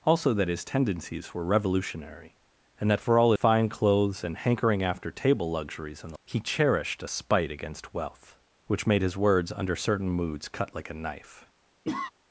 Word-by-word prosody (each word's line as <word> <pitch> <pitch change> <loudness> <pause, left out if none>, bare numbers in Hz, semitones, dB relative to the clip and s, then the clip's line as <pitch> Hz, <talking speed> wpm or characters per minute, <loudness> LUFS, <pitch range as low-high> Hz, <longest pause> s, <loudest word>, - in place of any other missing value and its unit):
Also, 160 -4 +4
that 100 -4 +1
his 85 0 -3
tendencies 105 - -2
were 85 - -5
revolutionary 95 -6 -1 0.4
and 105 - +1
that 105 - +4
for 115 0 +4
all 115 -1 +7
fine 110 +1 +4
clothes 100 -2 +2
and 85 -2 -5
hankering 115 -5 +2
after 90 0 -2
table 135 -12 +1
luxuries 75 -1 -7
and 80 - -12
the 75 - -14
he - - -3
cherished - - +1
a - - -7
spite - - 0
against - - -10
wealth - - -8 0.3
which - - -1
made 105 -3 +4
his 95 0 -1
words 95 -4 +3
under 90 -3 -2
certain 100 -1 0
moods 85 -4 -3
cut - - -6
like - - -9
a 85 - -10
knife. 80 +1 -10
95 Hz, 175 wpm, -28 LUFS, 85-110 Hz, 0.4 s, all